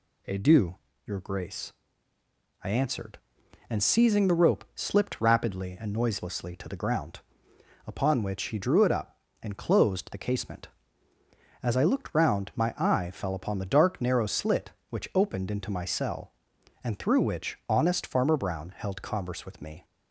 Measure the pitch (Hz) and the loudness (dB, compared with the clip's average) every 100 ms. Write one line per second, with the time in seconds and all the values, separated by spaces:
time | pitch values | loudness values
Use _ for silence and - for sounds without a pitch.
0 | _ _ - 101 104 160 87 90 _ _ | _ _ -8 0 6 6 6 -4 _ _
1 | - 98 95 98 90 - - _ _ _ | -8 -8 -4 -4 -4 -8 -14 _ _ _
2 | _ _ _ _ _ _ 98 110 131 - | _ _ _ _ _ _ -2 -2 -2 -6
3 | - - _ _ _ - _ 110 - - | -10 -16 _ _ _ -20 _ -2 0 4
4 | 240 208 190 165 170 101 - - - 202 | 4 4 4 4 4 4 -6 -12 0 0
5 | 208 - 113 117 113 95 92 92 107 107 | 0 2 4 4 2 -4 -8 -6 -4 0
6 | 120 104 87 - 90 85 - 87 104 117 | 0 -2 -6 -8 -8 -10 -10 -4 -2 -2
7 | 76 - _ _ _ _ _ _ - - | -4 -16 _ _ _ _ _ _ -12 0
8 | 143 139 101 98 - 107 117 165 196 92 | 2 2 0 -4 -4 -4 2 4 4 2
9 | - _ _ _ 107 101 - 196 120 95 | -4 _ _ _ -8 -6 2 4 4 2
10 | - 95 - 127 - - - _ _ _ | -6 -8 -2 -2 -4 -12 -14 _ _ _
11 | _ _ _ _ _ _ 123 120 156 262 | _ _ _ _ _ _ 0 2 2 0
12 | - 151 156 101 98 - 113 - 180 139 | 0 2 2 2 -2 -2 -2 0 0 0
13 | 90 - 95 95 - 104 95 139 180 - | -2 -4 -4 -4 -2 -4 2 4 4 2
14 | 123 127 107 - 220 147 - _ _ 117 | 0 2 0 -2 0 -2 -2 _ _ -8
15 | - 185 208 95 95 104 - 95 87 - | -2 0 0 -2 -2 -4 -4 -4 -4 -4
16 | 127 82 - _ _ _ _ _ 120 104 | -4 -4 -10 _ _ _ _ _ -6 -4
17 | - 269 123 85 - - - 113 160 180 | 0 2 2 -2 -6 -12 0 2 2 -2
18 | - 127 135 151 98 80 80 - 101 92 | -2 0 2 2 0 -4 -8 -6 -6 -6
19 | - 107 90 87 - - 78 80 _ _ | -4 -4 -4 -8 -10 -12 -12 -12 _ _
20 | _ | _